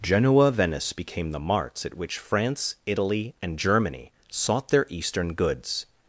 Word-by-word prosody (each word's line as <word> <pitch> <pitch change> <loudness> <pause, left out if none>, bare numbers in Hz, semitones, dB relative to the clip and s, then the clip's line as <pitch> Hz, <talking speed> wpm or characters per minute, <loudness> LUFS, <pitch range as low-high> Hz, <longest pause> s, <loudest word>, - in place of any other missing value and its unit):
Genoa 135 +9 +6
Venice 90 - 0
became 80 -2 -6
the 75 - -6
marts 75 - -2
at - - -8
which - - -6
France, 120 +7 -1
Italy, 105 +5 -1
and 85 -4 -6
Germany, 95 - +1 0.2
sought 135 0 0
their 140 -1 +5
Eastern 85 0 -3
goods. 60 - -2
100 Hz, 150 wpm, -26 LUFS, 85-125 Hz, 0.2 s, Genoa